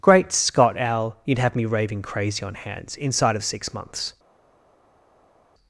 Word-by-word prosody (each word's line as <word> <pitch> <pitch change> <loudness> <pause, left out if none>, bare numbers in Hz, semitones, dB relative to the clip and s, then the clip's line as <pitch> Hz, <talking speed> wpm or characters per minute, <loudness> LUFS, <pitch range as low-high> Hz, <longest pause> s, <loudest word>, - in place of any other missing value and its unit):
Great 190 -2 +7
Scott, 125 -4 +5
Al, 115 -2 -1
you'd 135 -3 +1
have 125 0 +1
me 120 -2 0
raving 110 -2 -2
crazy 100 +1 -4
on 100 +1 -9
hands, 105 -3 -10
inside 130 -5 +2
of 105 - -5
six 105 - -3
months. - - -7
115 Hz, 145 wpm, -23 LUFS, 105-125 Hz, -, Great